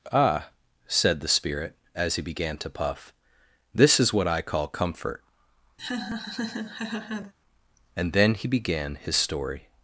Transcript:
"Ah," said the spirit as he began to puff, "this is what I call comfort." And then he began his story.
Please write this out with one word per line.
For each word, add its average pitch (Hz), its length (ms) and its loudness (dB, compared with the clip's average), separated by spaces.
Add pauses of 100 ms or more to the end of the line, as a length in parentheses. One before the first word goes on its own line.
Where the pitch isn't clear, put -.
(100)
"Ah," 117 380 4 (380)
said 85 320 2
the 80 80 -6
spirit 76 480 -2 (180)
as 87 220 -2
he 87 80 -4
began 80 340 -4
to - 140 -8
puff, - 420 -6 (600)
"this 135 260 8
is 123 120 4
what 95 160 2
I 82 140 0
call 76 260 -2
comfort." - 560 -4 (2750)
And 87 180 -2
then 104 200 6
he 110 140 -4
began 82 480 -2
his - 200 -4
story. 69 520 -2 (160)